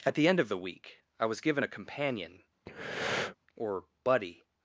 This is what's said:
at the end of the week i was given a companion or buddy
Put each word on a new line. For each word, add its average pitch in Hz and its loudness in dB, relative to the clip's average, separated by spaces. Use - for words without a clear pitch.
at 131 2
the 147 6
end 180 6
of 123 2
the 101 0
week - -10
i 117 2
was 110 -2
given 147 2
a 107 0
companion 101 -6
or 101 -4
buddy 110 0